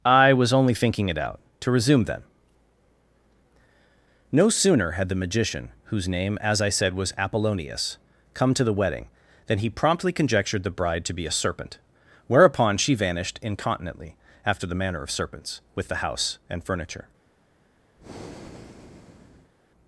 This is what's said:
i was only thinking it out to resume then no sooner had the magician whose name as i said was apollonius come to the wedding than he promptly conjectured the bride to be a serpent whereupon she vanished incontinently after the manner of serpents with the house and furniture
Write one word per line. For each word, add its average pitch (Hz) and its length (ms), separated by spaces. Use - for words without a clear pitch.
i 135 300
was 123 180
only 131 220
thinking 107 360
it 80 80
out 64 220
to - 120
resume 123 340
then - 180
no 170 180
sooner 139 420
had 90 180
the 95 60
magician 92 540
whose 92 240
name 95 320
as 107 180
i 104 100
said 92 260
was 95 240
apollonius 98 760
come 131 220
to - 80
the 113 100
wedding 85 360
than 110 140
he 113 100
promptly 170 420
conjectured 110 520
the 95 80
bride 87 340
to - 80
be 82 140
a 73 100
serpent - 400
whereupon 120 520
she 139 180
vanished 92 480
incontinently 95 720
after - 220
the 90 160
manner 90 220
of - 80
serpents - 500
with 98 120
the - 140
house - 380
and 87 160
furniture 85 420